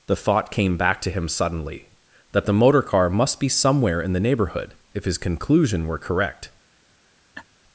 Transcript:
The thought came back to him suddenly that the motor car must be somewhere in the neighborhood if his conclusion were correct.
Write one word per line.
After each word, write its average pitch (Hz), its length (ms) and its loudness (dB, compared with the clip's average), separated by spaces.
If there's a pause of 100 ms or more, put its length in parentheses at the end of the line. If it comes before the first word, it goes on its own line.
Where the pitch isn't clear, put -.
The 98 80 2
thought 104 360 0
came 92 260 0
back 90 240 0
to 92 100 -4
him 85 180 -4
suddenly 80 600 -6 (420)
that 101 140 0
the 104 80 2
motor 123 300 4
car 92 260 2
must 110 300 0
be 139 80 -2
somewhere 123 540 2
in 90 120 -2
the 90 60 0
neighborhood 104 560 -2 (180)
if 101 120 -6
his 90 120 -2
conclusion 98 680 0
were 80 120 -4
correct. - 540 -4 (1200)